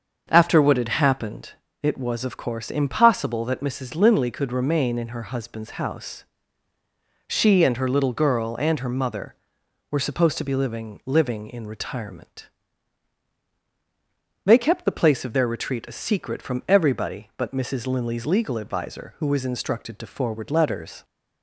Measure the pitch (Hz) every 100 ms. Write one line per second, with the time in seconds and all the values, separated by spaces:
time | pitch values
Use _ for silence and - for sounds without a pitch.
0 | _ _ _ 170 165 165 143 123 113 -
1 | 147 131 107 113 - - _ _ 147 -
2 | 123 117 123 - - 113 - 151 143 -
3 | 233 202 123 113 117 131 139 - 127 151
4 | 214 190 123 - 135 127 131 165 127 120
5 | 117 120 110 120 - - - - 131 -
6 | - - _ _ _ _ _ _ _ _
7 | _ _ _ - 214 190 151 120 131 139
8 | 139 120 151 120 113 117 156 151 127 127
9 | 127 107 - _ _ _ _ _ _ 143
10 | - 139 170 - 139 135 135 113 110 104
11 | - 147 127 107 107 120 107 107 - 131
12 | 104 87 - - - _ _ _ _ _
13 | _ _ _ _ _ _ _ _ _ _
14 | _ _ _ _ - 233 - - - -
15 | 160 135 131 127 120 117 - 120 - -
16 | - 202 - 117 - 127 - 196 160 117
17 | 90 95 - - - 131 123 127 123 131
18 | 117 117 123 202 208 117 104 92 - -
19 | - _ 147 143 127 123 - 120 - 104
20 | 110 - 123 110 110 156 147 95 82 -
21 | _ _ _ _